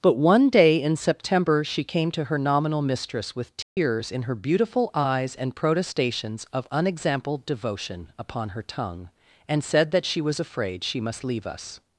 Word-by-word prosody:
But 180 Hz, -, +6 dB
one 195 Hz, -, +7 dB
day 165 Hz, -10 st, +7 dB
in 155 Hz, +3 st, +1 dB
September 160 Hz, -1 st, +2 dB
she 155 Hz, +1 st, -2 dB
came 165 Hz, +3 st, -1 dB
to 155 Hz, -2 st, -3 dB
her 150 Hz, 0 st, -1 dB
nominal 145 Hz, +2 st, +1 dB
mistress 130 Hz, -5 st, -3 dB
with 120 Hz, -1 st, -8 dB
tears 115 Hz, -11 st, -2 dB
in 125 Hz, +1 st, -5 dB
her 125 Hz, +1 st, -4 dB
beautiful 225 Hz, -, +1 dB
eyes 130 Hz, -2 st, 0 dB
and 130 Hz, 0 st, -5 dB
protestations 125 Hz, -, -1 dB
of 130 Hz, -2 st, -4 dB
unexampled 145 Hz, -4 st, -1 dB
devotion 100 Hz, -, -6 dB
upon 110 Hz, -2 st, -7 dB
her 110 Hz, +3 st, -9 dB
tongue, 90 Hz, -7 st, -8 dB, 0.4 s
and 150 Hz, 0 st, 0 dB
said 155 Hz, +2 st, +3 dB
that 185 Hz, -, +2 dB
she 165 Hz, -, 0 dB
was 150 Hz, +1 st, -2 dB
afraid 95 Hz, -, -5 dB
she 130 Hz, -, -2 dB
must 115 Hz, +3 st, -6 dB
leave 120 Hz, -5 st, -4 dB
us. -, -, -10 dB
145 Hz, 175 wpm, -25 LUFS, 120-160 Hz, 0.4 s, one